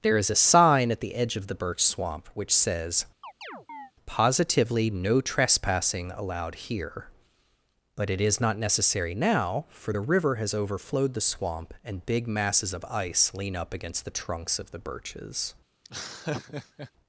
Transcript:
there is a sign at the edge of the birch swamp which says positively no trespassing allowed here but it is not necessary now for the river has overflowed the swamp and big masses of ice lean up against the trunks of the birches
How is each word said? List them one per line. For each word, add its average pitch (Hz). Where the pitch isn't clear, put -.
there 156
is 104
a 104
sign 147
at 113
the 104
edge 117
of 101
the 98
birch 90
swamp 82
which 101
says 85
positively 117
no 101
trespassing 92
allowed 87
here -
but 104
it 95
is 104
not 110
necessary 95
now 131
for -
the 101
river 147
has 107
overflowed 107
the 110
swamp 85
and 98
big 117
masses 104
of 85
ice 98
lean 98
up 87
against 87
the -
trunks -
of -
the -
birches -